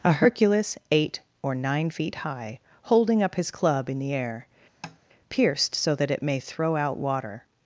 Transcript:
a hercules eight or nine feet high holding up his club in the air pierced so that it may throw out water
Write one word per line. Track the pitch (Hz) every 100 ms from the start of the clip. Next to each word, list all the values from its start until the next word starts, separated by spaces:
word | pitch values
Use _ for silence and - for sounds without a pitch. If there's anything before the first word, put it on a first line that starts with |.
a | 180
hercules | 156 240 - 208 208 214 - _
eight | 156 151 - _ _
or | 139
nine | 131 135 143 165
feet | - 160 -
high | 156 131 113 127 _ _
holding | - 226 226 226
up | 190
his | - 170
club | - 170 139 131
in | 135
the | 139
air | 139 120 113 - _ _ _ - _ _ _ _
pierced | - 214 - -
so | - -
that | 143 143
it | 143
may | 147 135
throw | - - 160 156
out | 147 -
water | 139 135 117 107 _ _